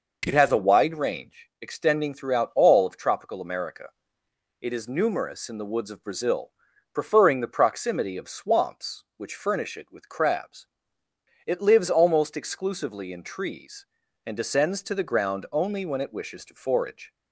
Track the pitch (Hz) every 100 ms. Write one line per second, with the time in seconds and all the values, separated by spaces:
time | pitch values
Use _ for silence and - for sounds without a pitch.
0 | _ _ - 143 139 117 95 104 156 160
1 | 131 80 64 - _ _ - - 160 151
2 | 147 135 135 123 113 - 170 113 92 -
3 | 127 104 - 98 87 90 85 - - _
4 | _ _ _ _ _ _ 120 120 110 139
5 | 226 170 76 71 - 110 104 113 104 104
6 | 107 92 120 82 - _ _ _ _ -
7 | - 214 185 131 120 - 117 - 240 175
8 | 101 90 80 - 190 220 69 - - -
9 | _ _ 101 - 196 190 98 - - 85
10 | _ - 156 98 - - _ _ _ _
11 | _ _ _ _ - 175 202 220 180 165
12 | 175 160 151 147 - - 190 190 135 101
13 | 92 90 87 - 185 76 71 - _ _
14 | _ _ - 107 110 139 156 196 - 196
15 | 165 117 98 98 92 151 190 202 185 135
16 | 135 107 85 87 - - 131 123 69 -
17 | - _ _